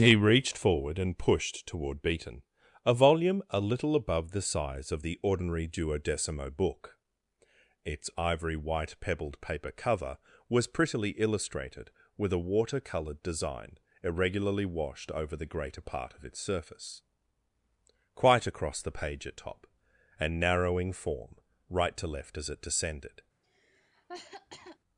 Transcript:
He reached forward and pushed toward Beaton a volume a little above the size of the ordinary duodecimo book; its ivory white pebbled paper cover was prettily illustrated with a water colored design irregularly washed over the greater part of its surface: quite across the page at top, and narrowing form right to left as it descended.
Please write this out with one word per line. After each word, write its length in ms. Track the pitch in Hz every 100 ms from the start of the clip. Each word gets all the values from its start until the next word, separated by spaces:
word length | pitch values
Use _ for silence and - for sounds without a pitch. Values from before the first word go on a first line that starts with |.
He 140 | 117
reached 420 | 110 107 127 - -
forward 400 | 104 80 71 90
and 220 | 92 85
pushed 480 | - 85 - - -
toward 340 | 90 69 69
Beaton 400 | 85 82 - 60 _ _ _ _
a 100 | 127
volume 500 | 123 135 160 175 196 -
a 80 | 101
little 360 | 101 123 151
above 360 | 151 104 82 82
the 100 | 98
size 500 | - 80 71 67 67
of 120 | 82
the 180 | 80 82
ordinary 460 | 101 92 87 82 82
duodecimo 880 | 85 80 73 80 73 - 76 67
book; 420 | 71 90 - - _ _ _ _ _ _ _ _ _
its 260 | 85 76 - -
ivory 380 | 85 82 80
white 400 | 78 76 80 80 -
pebbled 400 | - 82 76 -
paper 300 | - 78 69
cover 460 | - 123 104 67 71 _ - _
was 240 | 120 117
prettily 380 | - 160 127 104 -
illustrated 720 | 107 104 - 73 65 60 - _ _ -
with 140 | 101
a 80 | 90
water 400 | 87 104 113 135
colored 420 | - 87 78 76
design 560 | 90 78 80 62 53 - _ _
irregularly 640 | 90 85 92 98 98 101
washed 460 | 98 82 73 - -
over 240 | 76 78
the 160 | 78 78
greater 300 | 82 69 76
part 320 | - 71 60
of 100 | -
its 160 | 62 -
surface: 640 | - 92 - - - - _ _ _ _ _ _ _ _ _ _ _
quite 320 | - 127 120 -
across 340 | - 78 -
the 140 | -
page 320 | - 78 73 67
at 100 |
top, 300 | - - - - _ _ _ _ _
and 200 | 78 82
narrowing 540 | 87 90 90 90 92
form 440 | 92 - 67 - - _ _ _
right 260 | 90 87 -
to 100 | 85
left 300 | 71 - 82
as 140 | 69
it 100 | 73
descended. 640 | - - 85 76 - - _ _ _ _ _ _ _ _ _ 359 - 403 _ - 381 - _